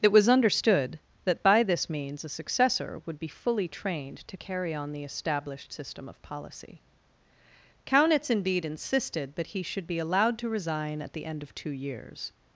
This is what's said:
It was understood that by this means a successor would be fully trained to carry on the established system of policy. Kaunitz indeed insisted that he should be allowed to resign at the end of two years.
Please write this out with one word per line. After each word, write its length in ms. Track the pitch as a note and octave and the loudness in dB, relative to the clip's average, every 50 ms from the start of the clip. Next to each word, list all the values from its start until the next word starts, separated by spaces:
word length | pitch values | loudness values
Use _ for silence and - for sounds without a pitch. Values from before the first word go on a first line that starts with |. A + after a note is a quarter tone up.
It 100 | - G#3 | 6 8
was 160 | G3+ G#3+ G3+ | 8 8 8
understood 720 | A3 B3+ C4 A#3+ G3+ - - - A#3 G3+ D3+ C3 A#2+ D3+ - _ _ _ _ _ | 8 6 6 6 4 2 4 4 4 4 4 2 -2 -6 -12 _ _ _ _ _
that 180 | F#3+ E3+ - - | -2 -2 4 6
by 180 | F#3+ G3+ A3+ | 6 6 6
this 280 | A#3 F#3+ F3 E3 - - | 6 4 2 0 0 -4
means 340 | D#3 D3 C#3+ C#3 C#3+ C#3+ - | -4 -4 -4 -6 -8 -8 -10
a 60 | D3+ | -10
successor 720 | - - D#3 - - - B3 B3+ - - C#3+ - - - - | -10 -10 -8 -4 2 2 4 4 4 -2 -4 -6 -8 -8 -8
would 140 | - D#3 D3 | -8 -6 -6
be 80 | E3 | -8
fully 400 | D3+ - - - B3 A#3 A3 F#3 | -10 -10 -4 -2 0 0 0 -2
trained 600 | E3 - - - G3 F3 D3+ C3+ C3+ C#3+ - - | -4 -6 -6 -4 -4 -4 -4 -6 -8 -12 -14 -14
to 100 | - - | -14 -14
carry 360 | - - - F#3 F#3 F#3 E3+ D#3 | -14 -8 -6 -4 -4 -2 -2 -4
on 180 | D3+ D3 D3 | -4 -4 -6
the 120 | D3 D3 D3 | -6 -8 -8
established 680 | C#3 - - - E3+ D3+ D3 D3+ D3 C#3 C#3 - _ | -8 -10 -6 -2 -2 -2 -2 -2 -6 -10 -10 -12 _
system 380 | - - C#3+ - - - C3+ B2+ | -12 -10 -10 -10 -10 -12 -12 -12
of 120 | - _ | -14 _
policy. 580 | - - D3 C#3+ D3 - - - - - - - _ _ _ _ _ _ _ _ _ _ _ _ _ _ - _ _ _ _ _ _ | -12 -10 -10 -10 -10 -12 -14 -16 -16 -16 -18 -20 _ _ _ _ _ _ _ _ _ _ _ _ _ _ -20 _ _ _ _ _ _
Kaunitz 440 | - C4 C#4 D4+ E4 D#4+ C#4+ - - | 4 4 6 6 6 4 4 4 2
indeed 360 | A#3 G#3 F3 F#3+ F#3 F3+ D#3+ | 0 2 2 2 0 0 0
insisted 680 | D3+ D#3 D#3 - - B3+ C4 - - - D#3+ C#3 C3+ D3 | -2 -6 -6 -4 0 0 0 0 -2 -4 -4 -4 -4 -6
that 120 | - E3 | -8 -8
he 140 | - - F#3+ | -4 -4 -6
should 240 | F3 - - G3 E3+ | -6 -4 -6 -6 -6
be 140 | E3+ E3+ E3 | -4 -4 -4
allowed 380 | D#3+ D#3+ F3+ F#3+ G#3+ A#3 A#3 A3 | -2 0 2 2 2 2 0 -2
to 100 | A#3+ A3+ | -4 -4
resign 520 | A3 G#3+ E3 E3 D#3 D#3 D3+ D3+ D3+ D3+ | -4 -4 -2 -2 -2 -2 -2 -4 -4 -6
at 120 | C#3+ - - | -6 -6 -8
the 120 | D#3 - | -8 -6
end 180 | D#3+ D#3 D3+ D3 | -6 -6 -8 -8
of 100 | - _ | -10 _
two 180 | - - D#3 | -8 -6 -6
years. 600 | C#3+ C3 C3+ C#3+ B2+ - - - - - - - _ _ _ _ _ | -6 -4 -6 -6 -6 -8 -10 -12 -12 -12 -12 -12 _ _ _ _ _